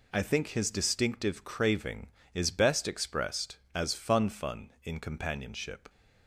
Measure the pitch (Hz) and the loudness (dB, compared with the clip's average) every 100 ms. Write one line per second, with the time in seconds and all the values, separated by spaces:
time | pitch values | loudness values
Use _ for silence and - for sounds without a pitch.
0 | _ 101 95 147 147 120 104 98 - - | _ -2 2 2 2 0 0 0 0 2
1 | 120 117 107 87 - - 113 101 65 52 | 0 2 -2 -2 -10 2 4 4 -2 -8
2 | - _ - 87 82 87 117 151 - - | -12 _ -8 -2 -2 6 4 6 -4 -4
3 | - 78 57 - - - _ 87 80 - | -4 -2 -2 -4 -8 -12 _ -2 -2 -4
4 | - 113 107 - 71 58 - - - 80 | 2 4 4 -2 -6 -6 -12 -12 -8 -6
5 | - 78 85 73 62 - - - - _ | -6 -4 -4 -4 -6 -10 -10 -12 -16 _
6 | _ _ | _ _